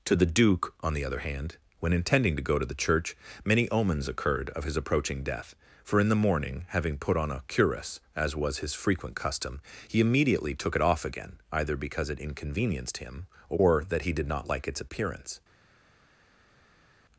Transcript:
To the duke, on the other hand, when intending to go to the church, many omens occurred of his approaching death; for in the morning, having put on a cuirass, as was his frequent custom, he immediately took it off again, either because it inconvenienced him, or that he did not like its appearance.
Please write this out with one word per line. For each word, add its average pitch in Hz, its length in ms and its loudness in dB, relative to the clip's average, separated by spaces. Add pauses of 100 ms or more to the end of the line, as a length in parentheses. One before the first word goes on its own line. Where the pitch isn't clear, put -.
To 101 100 6
the 87 100 8
duke, 95 560 4
on 82 120 0
the 71 120 -2
other 64 140 -4
hand, 71 380 -6 (240)
when 85 120 2
intending 87 440 4
to 71 60 -4
go 76 140 2
to 65 80 0
the 64 100 -6
church, - 420 0 (280)
many 113 240 2
omens 87 400 0
occurred 67 420 -2
of 73 140 -6
his 76 120 -4
approaching 71 460 -2
death; 65 340 -8 (260)
for 104 160 2
in 104 100 4
the 107 120 4
morning, 76 480 0
having 78 280 0
put 87 200 0
on 76 160 0
a 65 160 -6
cuirass, - 500 0 (160)
as 76 220 -2
was 73 220 -2
his 76 160 -6
frequent 80 400 -2
custom, 65 460 -6 (280)
he 110 120 2
immediately 113 540 2
took - 220 -4
it 71 60 2
off 82 240 4
again, - 340 -10 (140)
either 76 240 0
because 73 320 -4
it 71 100 -6
inconvenienced 73 800 -4
him, 65 300 -12 (220)
or 85 380 6
that 80 160 0
he 87 80 0
did 78 160 0
not 73 220 -4
like 71 180 -4
its - 140 -6
appearance. - 580 -6 (1800)